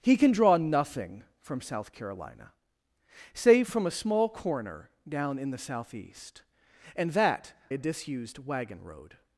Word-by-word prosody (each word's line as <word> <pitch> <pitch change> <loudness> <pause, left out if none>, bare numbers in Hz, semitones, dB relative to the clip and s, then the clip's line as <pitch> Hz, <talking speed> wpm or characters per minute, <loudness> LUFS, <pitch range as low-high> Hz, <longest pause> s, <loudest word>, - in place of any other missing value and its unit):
He 255 +2 +6
can 285 0 +7
draw 210 -6 +7
nothing 145 - -2 0.2
from 130 -4 -8
South 105 -3 -8
Carolina, 100 -3 -13 0.8
save 240 0 +7
from 225 -4 -1
a 170 - -1
small 220 +4 +1
corner 140 - -7 0.2
down 145 -2 -4
in 135 0 -5
the 130 - -8
southeast, 120 -2 -11 0.5
and 170 -1 -2
that 215 +3 +2 0.2
a 135 - -4
disused 145 -4 -7
wagon 130 -6 -7
road. - - -19
145 Hz, 140 wpm, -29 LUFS, 130-205 Hz, 0.8 s, can